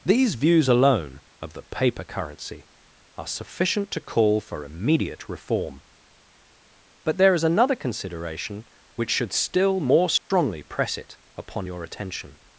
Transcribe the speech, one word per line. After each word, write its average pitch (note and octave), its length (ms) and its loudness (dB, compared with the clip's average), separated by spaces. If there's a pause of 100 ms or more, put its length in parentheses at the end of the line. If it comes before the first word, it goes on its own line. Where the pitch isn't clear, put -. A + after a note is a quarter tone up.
These A#3 300 4
views D3 340 4
alone A#2+ 520 4 (240)
of D#2 100 -10
the D2+ 80 -10
paper - 420 -2
currency D2+ 640 -10 (540)
are D#2+ 80 -8
sufficient - 640 -4
to - 80 -6
call G#2+ 420 2
for D2 240 -10
immediate F2 640 -2
reform; E2+ 540 -4 (1200)
but E3+ 160 -2
there F#3+ 160 6
is D#3 80 0
another G#3 320 4
consideration F2+ 920 -6 (280)
which A2+ 160 -2
should A#2 200 -2
still F#3+ 480 0
more D#3+ 300 4
strongly A2+ 540 0
press - 340 -4
it - 200 -16 (200)
upon - 300 -6
your F2+ 180 -8
attention. D#2+ 560 -10 (180)